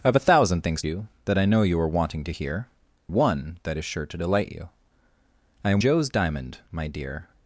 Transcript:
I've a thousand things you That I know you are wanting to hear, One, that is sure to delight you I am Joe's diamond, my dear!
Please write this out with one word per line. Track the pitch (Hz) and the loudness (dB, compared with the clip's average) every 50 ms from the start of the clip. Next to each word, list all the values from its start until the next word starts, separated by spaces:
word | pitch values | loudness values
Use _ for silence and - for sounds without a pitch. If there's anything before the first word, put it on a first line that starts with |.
| - | 2
I've | 135 123 | 4 2
a | 135 | 4
thousand | - - 175 151 123 87 90 85 | 6 6 6 6 6 4 2 0
things | - 82 80 - - | 0 -2 -4 -2 -4
you | 76 80 95 107 - _ _ _ | -4 -6 -6 -10 -14 _ _ _
That | 101 101 | 0 2
I | 95 98 | 2 4
know | 98 110 110 107 | 4 4 4 4
you | 92 85 82 | 4 2 2
are | 82 80 | 0 0
wanting | 80 85 82 71 - 78 73 | 0 0 0 0 -4 -6 -6
to | 87 | -8
hear, | 82 - 76 69 76 98 120 _ _ _ _ _ _ _ _ - | -8 -6 -6 -6 -6 -6 -8 _ _ _ _ _ _ _ _ -4
One, | 82 113 151 127 92 69 67 78 85 87 _ | 0 2 2 2 0 -2 -4 -8 -12 -10 _
that | 82 78 | -6 -6
is | 78 78 | -6 -6
sure | - - 82 76 | -6 -6 -8 -8
to | - - | -8 -6
delight | 82 85 90 98 104 - - | -6 -2 0 0 0 0 -2
you | - 80 82 85 _ _ _ _ _ _ _ _ _ _ _ _ _ _ _ _ _ _ - | -10 -14 -14 -16 _ _ _ _ _ _ _ _ _ _ _ _ _ _ _ _ _ _ 0
I | 101 | 2
am | 98 101 | 2 4
Joe's | 113 131 151 170 151 127 | 4 4 2 2 0 0
diamond, | - 110 92 80 76 71 64 62 - - _ _ | -2 -2 -2 0 -2 -4 -8 -10 -14 -18 _ _
my | - 82 78 | -8 -6 -6
dear! | 76 71 73 69 67 71 76 78 _ _ _ _ | -6 -6 -8 -8 -8 -10 -12 -14 _ _ _ _